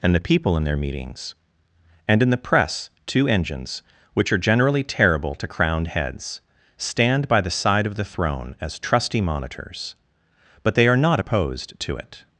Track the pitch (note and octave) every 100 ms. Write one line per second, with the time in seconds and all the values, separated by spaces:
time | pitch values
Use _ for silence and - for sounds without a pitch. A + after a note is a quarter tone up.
0 | F2+ F2 - E3+ E3 D#2+ D2+ D2 C#2+ C2+
1 | B1+ B1 - - _ _ _ _ _ _
2 | - G#2+ B2+ B2+ - D#3+ E2+ - - _
3 | - C3 C#3 G#2 D#2 C#2 B1+ - _ _
4 | _ - G#2 G2+ G#2+ A#2 C3 C#3+ C3+ -
5 | G2+ D#2 C#2+ C#2+ - - E2 D#2+ E2 E2+
6 | C2+ C2+ - - _ _ _ _ - -
7 | A#2+ C3+ C#3 A2 F#2 - G#2+ G2+ G#2+ G#2
8 | G2 - E2 C2+ B1 - D#2 - - A#2+
9 | - A#2 F2+ D2 B1+ - - - - -
10 | _ _ _ _ _ _ A2 A#2+ A#2+ B2+
11 | D#3 C#3 - A2 D2 C2 - - - C#2
12 | - - _